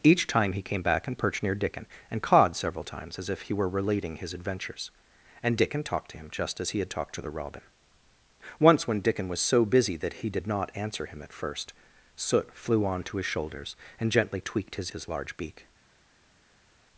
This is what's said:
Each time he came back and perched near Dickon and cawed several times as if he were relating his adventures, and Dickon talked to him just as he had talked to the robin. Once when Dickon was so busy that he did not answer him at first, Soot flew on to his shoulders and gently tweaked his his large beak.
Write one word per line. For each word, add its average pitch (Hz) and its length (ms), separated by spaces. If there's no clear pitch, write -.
Each 170 220
time 101 280
he 95 100
came 98 180
back 87 260
and 127 100
perched - 260
near 98 120
Dickon 101 300
and 113 140
cawed 101 320
several 82 280
times 80 340
as 92 120
if 95 140
he - 100
were 98 160
relating 98 480
his 87 160
adventures, 90 580
and 120 140
Dickon 147 260
talked - 280
to - 60
him 78 140
just - 300
as 90 80
he 110 100
had 90 120
talked - 240
to - 60
the 71 100
robin. 73 320
Once 156 260
when 107 140
Dickon 113 260
was 90 140
so 120 240
busy 107 320
that 85 180
he - 140
did 92 180
not 101 260
answer 104 320
him 73 160
at 76 120
first, - 400
Soot - 400
flew 110 300
on 92 200
to - 120
his 92 80
shoulders 76 500
and 113 120
gently 101 300
tweaked - 360
his 92 160
his - 160
large 76 280
beak. - 320